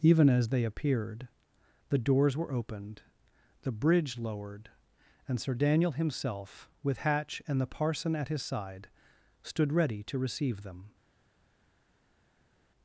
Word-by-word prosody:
Even 160 -3 +9
as 125 -2 +3
they 125 -1 +2
appeared, 115 -1 -2 0.6
the 140 - +3
doors 135 +2 +4
were 165 0 -3
opened, 110 -4 -6 0.6
the 130 - -2
bridge 145 +2 +3
lowered, 105 -2 -7 0.6
and 125 -3 -1
Sir 130 - -2
Daniel 150 +6 +4
himself, 130 -9 -4
with 140 -4 -1
Hatch 150 0 0
and 135 -2 +1
the 130 - 0
parson 160 +3 -1
at 145 -3 -3
his 155 -4 -2
side, 95 -1 -6 0.5
stood 150 -2 0
ready 145 -11 +1
to 135 - -4
receive 130 -4 -2
them. 95 +1 -14
130 Hz, 130 wpm, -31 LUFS, 110-150 Hz, 0.6 s, Even